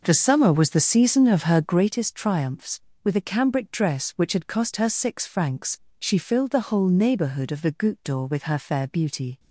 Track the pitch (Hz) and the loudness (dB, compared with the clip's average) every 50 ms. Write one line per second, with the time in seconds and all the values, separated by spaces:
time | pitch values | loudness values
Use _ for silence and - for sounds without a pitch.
0 | - - 165 - - - 277 302 285 190 147 151 160 - - 160 - - - 233 | 2 2 0 2 4 2 4 6 6 4 6 4 2 2 2 0 0 2 4 4
1 | 247 240 - 269 262 247 208 160 - 160 170 165 160 - 175 175 196 208 - 240 | 4 4 4 4 4 4 4 2 2 2 2 2 2 2 2 2 2 2 0 -4
2 | 220 - _ - - 220 190 160 139 131 135 - - - - - _ - - _ | -6 -6 _ -4 -4 -2 0 0 -2 -4 -6 -8 -10 -14 -14 -14 _ -20 -20 _
3 | _ 202 175 202 - - 185 233 262 269 240 269 214 _ - - 220 170 143 135 | _ -2 -2 -2 -4 -2 -2 0 0 2 0 -2 -4 _ -4 -2 0 0 0 -2
4 | - - - - 170 - - 180 - - - 220 233 - - - 220 226 - - | -6 -8 -2 -2 -2 0 0 -4 -4 -2 -4 -4 -4 -2 -2 -2 -2 -2 -2 -2
5 | - 240 - - - - - 196 170 139 131 - - - - _ - - _ _ | -4 -6 -6 -6 -12 -6 -4 -2 -2 -2 -4 -6 -8 -10 -10 _ -14 -20 _ _
6 | - - 208 175 - - 233 247 269 247 - 269 214 - 220 202 190 185 180 185 | -4 0 0 0 0 0 0 0 0 0 0 -2 -2 0 -2 0 2 2 2 4
7 | 214 247 262 196 165 135 135 139 135 - 147 147 160 160 147 _ 214 214 - _ | 2 2 2 0 -2 -4 -2 -4 -6 -6 -6 -2 -2 -4 -2 _ -2 -2 -2 _
8 | _ - 135 131 131 131 151 143 - 156 151 143 - - 151 135 135 135 - 175 | _ -4 -4 -4 -2 -2 -4 -4 -2 -4 -4 -4 -2 -4 -4 -2 -2 -2 -2 -2
9 | 160 143 - - 131 123 127 _ _ _ | -2 -2 -4 -6 -8 -8 -10 _ _ _